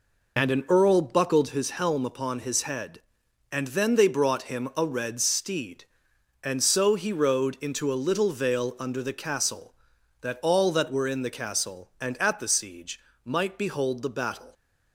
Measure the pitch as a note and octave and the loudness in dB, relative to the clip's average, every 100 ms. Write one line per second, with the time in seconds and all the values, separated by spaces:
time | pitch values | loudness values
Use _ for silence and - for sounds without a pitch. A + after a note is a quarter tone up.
0 | _ _ _ B2 C3+ C3+ - F3+ G3 F#3 | _ _ _ 0 2 0 2 4 6 4
1 | D3 F3 F3 D#3 D3 C#3 C3 - F3+ D3 | 4 0 4 4 2 -2 -4 -2 -2 0
2 | B2 - C3 B2 B2 A#2+ - C3+ F#2 E2 | -2 -4 -6 -4 -2 -4 -2 -8 -8 -14
3 | _ _ _ _ _ C#3+ C3+ D3 A3 A#3 | _ _ _ _ _ -6 -2 0 2 6
4 | G3 C3+ C#3 B2+ - B2+ B2+ - D#3+ B2 | 6 6 2 2 -2 -4 -2 0 0 -2
5 | A#2 A#2 - - - F3+ G#2 F2 - _ | -4 -2 0 0 -2 -4 -6 -12 -20 _
6 | _ _ _ _ C#3 C3 - F#3+ G3 G#3 | _ _ _ _ -4 0 2 4 4 2
7 | G3 F3 C#3+ C3 C3+ C#3 D3 C3+ D3 C3 | -2 2 2 4 0 -2 -8 -2 -2 0
8 | C#3+ F#3+ G#3 B2+ C3 B2 B2 B2 B2+ B2+ | 0 2 0 2 0 0 -2 -4 -6 -4
9 | C3 C3 D#3+ C3+ - G2 - _ _ _ | -6 -6 -6 -2 -2 -4 -16 _ _ _
10 | _ _ B2 B2 D#3+ F#3 F#3+ D#3+ D3 C3+ | _ _ -8 -2 2 4 4 2 0 0
11 | C3 C3+ B2 - A2+ G2 - F#2 F#2 _ | 0 -2 -4 -6 -4 -4 -4 -8 -18 _
12 | B2+ B2 G3 G#3+ A2+ - G2+ F2 F2 - | -8 0 0 0 0 -2 -2 -14 -14 -16
13 | _ _ A#2+ D#3 F#3+ F#3+ G3+ D3 C3 B2+ | _ _ -4 -2 -2 -2 -4 -2 -2 -2
14 | C3 A#2+ A#2 - - _ _ _ _ | -6 -4 -4 -6 -16 _ _ _ _